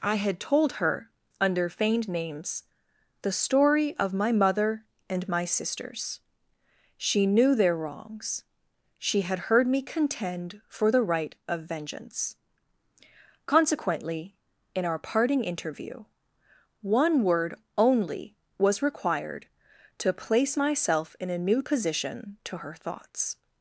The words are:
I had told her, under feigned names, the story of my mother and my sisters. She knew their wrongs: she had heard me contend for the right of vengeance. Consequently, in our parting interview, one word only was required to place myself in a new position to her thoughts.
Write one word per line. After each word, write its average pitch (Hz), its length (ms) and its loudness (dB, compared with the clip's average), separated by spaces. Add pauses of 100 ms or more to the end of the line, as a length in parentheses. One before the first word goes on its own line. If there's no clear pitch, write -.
I 208 120 0
had 202 240 -2
told 294 340 2
her, - 380 -2 (280)
under 180 300 2
feigned 220 380 0
names, 165 560 -6 (580)
the 196 100 -2
story 294 680 2
of 190 180 -2
my 208 160 0
mother 214 540 2 (220)
and 180 200 -2
my 175 180 -2
sisters. - 760 -8 (760)
She - 300 0
knew 233 280 6
their 185 220 4
wrongs: 160 680 -10 (540)
she - 220 0
had 180 300 -4
heard 247 160 6
me 262 160 2
contend 196 840 -4
for 220 220 2
the 247 140 4
right 165 320 0 (140)
of 165 160 -2
vengeance. - 720 -8 (1080)
Consequently, 175 920 0 (360)
in 185 120 -2
our 165 160 -2
parting 247 420 0
interview, - 640 -8 (760)
one 247 440 4
word 170 360 0 (160)
only 220 600 2 (200)
was 202 260 2
required 151 640 -4 (520)
to 185 140 0
place 247 440 0
myself 277 640 0
in 180 100 -6
a 175 160 -4
new 220 160 2
position 208 840 -4
to - 160 -10
her 151 160 -10
thoughts. - 640 -10 (240)